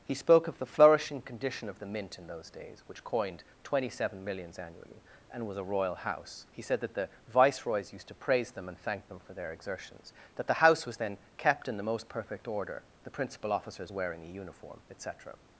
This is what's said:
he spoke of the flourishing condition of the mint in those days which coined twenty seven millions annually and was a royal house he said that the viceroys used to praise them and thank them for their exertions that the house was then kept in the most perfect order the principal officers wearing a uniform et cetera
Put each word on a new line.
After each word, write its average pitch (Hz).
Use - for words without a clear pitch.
he 139
spoke 165
of 151
the 131
flourishing 151
condition 123
of 92
the 104
mint 98
in 87
those 82
days -
which -
coined 98
twenty 131
seven 101
millions 92
annually 87
and 120
was 98
a 98
royal 95
house -
he -
said 120
that 117
the 95
viceroys 120
used -
to 101
praise 123
them 92
and 87
thank 101
them 95
for -
their 87
exertions -
that -
the 131
house 160
was 117
then 117
kept 143
in 117
the 101
most 113
perfect 107
order 95
the -
principal 117
officers 98
wearing 87
a 82
uniform 87
et -
cetera -